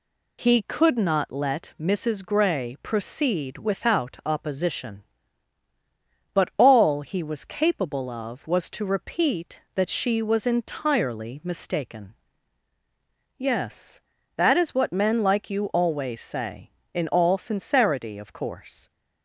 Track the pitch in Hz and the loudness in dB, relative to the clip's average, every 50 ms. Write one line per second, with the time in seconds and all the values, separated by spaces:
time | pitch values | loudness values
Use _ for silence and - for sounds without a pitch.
0 | _ _ _ _ _ _ _ - - 240 240 240 - - - - 320 320 247 233 | _ _ _ _ _ _ _ 0 4 4 4 4 2 -2 2 4 4 4 4 4
1 | 202 175 156 151 - - - 139 147 139 139 165 - - - - 151 175 202 202 | 2 2 2 2 0 -2 -4 -4 -2 -2 -2 -2 -4 -12 -10 -4 0 0 0 0
2 | - 233 220 196 190 - 208 208 208 190 165 139 123 120 127 - - - - - | 0 -2 -2 -4 -4 0 2 2 4 2 2 0 -4 -6 -8 -12 -8 -2 -2 -2
3 | - - - - 302 262 214 160 143 131 135 - 98 214 190 - - 240 214 156 | -2 -2 -2 0 0 0 2 0 -2 -4 -8 -4 -2 -2 -2 0 2 2 2 2
4 | 123 127 - - _ - 156 151 _ 156 139 135 170 175 - - - 113 101 101 | 0 -4 -10 -8 _ -2 -2 -2 _ -6 -4 -2 -2 -2 -2 -4 -8 -10 -12 -12
5 | - _ _ _ _ _ _ _ _ _ _ _ _ _ _ _ _ _ _ _ | -18 _ _ _ _ _ _ _ _ _ _ _ _ _ _ _ _ _ _ _
6 | _ _ _ _ _ _ _ 196 185 - _ - 226 277 269 240 202 156 143 147 | _ _ _ _ _ _ _ 2 2 2 _ 6 8 8 8 8 6 4 2 -2
7 | 143 - - 185 160 151 156 139 - - - - 302 339 339 _ 190 147 143 135 | -4 -6 -4 -4 -4 -4 -4 -6 -6 -8 -2 0 0 0 2 _ -4 -2 -2 -4
8 | 131 127 120 117 113 113 120 127 - 156 170 180 - - - - 214 190 196 190 | -4 -4 -6 -6 -6 -8 -10 -10 -4 0 0 0 0 -2 -6 -6 -2 -2 -2 -2
9 | _ - - - 339 302 220 165 170 _ - - _ _ _ 190 185 - - - | _ -6 -2 0 0 0 0 -2 -6 _ -14 -16 _ _ _ -2 0 0 0 0
10 | - 247 226 226 220 208 220 220 - 247 240 240 - - - - - 302 294 240 | 0 0 0 0 0 0 0 0 2 2 0 0 -2 -4 -12 -4 0 2 2 2
11 | 156 127 117 107 110 117 127 147 - 180 175 - - - 180 156 127 _ - 113 | 2 0 -2 -6 -8 -8 -10 -8 -6 -6 -4 -4 -2 -2 -2 -4 -4 _ -10 -14
12 | 101 95 - _ _ _ _ _ _ _ _ _ _ _ _ _ _ _ _ _ | -14 -14 -18 _ _ _ _ _ _ _ _ _ _ _ _ _ _ _ _ _
13 | _ _ _ _ _ _ _ _ 254 269 247 190 123 107 - - - - - - | _ _ _ _ _ _ _ _ -2 -2 0 0 -2 -4 -8 -12 -12 -14 -14 -16
14 | _ _ _ _ _ _ _ - 175 202 269 349 349 - - 254 262 - 180 190 | _ _ _ _ _ _ _ 2 2 4 4 4 2 0 0 -2 0 0 0 0
15 | 208 220 226 233 208 190 196 208 - - 202 196 208 - - 175 180 170 151 147 | 0 2 2 2 2 2 2 0 -2 -4 -4 -4 -4 0 0 0 2 2 0 -2
16 | 135 131 117 - - - - 139 120 101 90 90 95 _ _ _ _ _ _ 175 | -4 -4 -6 -6 -8 -6 -4 -4 -4 -6 -8 -10 -16 _ _ _ _ _ _ -4
17 | 170 156 - 180 170 170 190 190 - - 214 196 - - - 262 226 185 147 127 | -2 0 2 2 4 4 2 0 -2 -4 -4 -4 -2 0 2 2 4 2 0 -2
18 | 117 113 104 101 104 - _ - 135 117 87 92 - - - - - _ _ _ | -4 -8 -8 -8 -12 -12 _ -6 -6 -6 -6 -8 -12 -16 -16 -16 -18 _ _ _
19 | _ _ _ _ | _ _ _ _